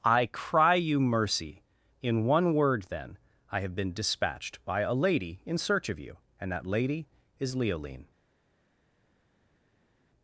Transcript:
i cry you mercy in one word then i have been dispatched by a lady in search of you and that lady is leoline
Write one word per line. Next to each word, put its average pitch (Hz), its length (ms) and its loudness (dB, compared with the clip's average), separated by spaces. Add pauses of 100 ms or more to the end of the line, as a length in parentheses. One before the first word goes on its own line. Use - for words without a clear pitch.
i 120 220 4
cry 160 500 4
you 156 240 2
mercy 110 640 0 (400)
in 113 240 2
one 160 300 4
word 135 280 2
then 73 360 -10 (320)
i 101 80 -2
have 92 160 -4
been 95 180 -2
dispatched - 720 -4
by 95 160 -2
a 101 120 0
lady 127 520 0
in 170 120 -2
search - 320 -2
of 85 100 -6
you 62 180 -14 (220)
and 95 120 -4
that 85 140 -4
lady 127 420 -2 (300)
is 131 180 -6
leoline 78 500 -4 (2250)